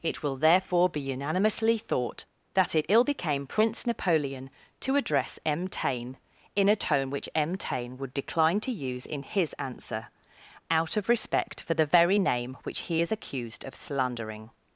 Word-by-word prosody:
It 165 - -3
will 140 -2 -1
therefore 175 +4 +4
be 150 -3 -4
unanimously 185 - +1
thought 125 - -3 0.3
that 190 -3 +2
it 155 - +3
ill 225 +4 +7
became 155 - -2
Prince 215 - +1
Napoleon 145 - 0 0.3
to 265 +1 0
address 155 - +1
M. 165 +5 0
Taine 130 -5 -3 0.4
in 200 0 +4
a 210 - +6
tone 140 -9 0
which 140 - -4
M. 160 +4 +1
Taine 125 -6 -4
would 135 -1 -7
decline 160 +7 +1
to 255 - -2
use 130 - -4
in 145 -2 -5
his 175 +2 0
answer, 130 -2 -5 0.6
out 160 +3 +2
of 210 +1 -1
respect 240 -1 +2
for 165 - -2
the 160 0 +4
very 175 +5 +5
name 125 -8 0
which - - -2
he 165 -1 0
is 170 +6 +1
accused 125 - -5
of 135 - -9
slandering. 115 -5 -2
155 Hz, 170 wpm, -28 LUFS, 135-190 Hz, 0.6 s, ill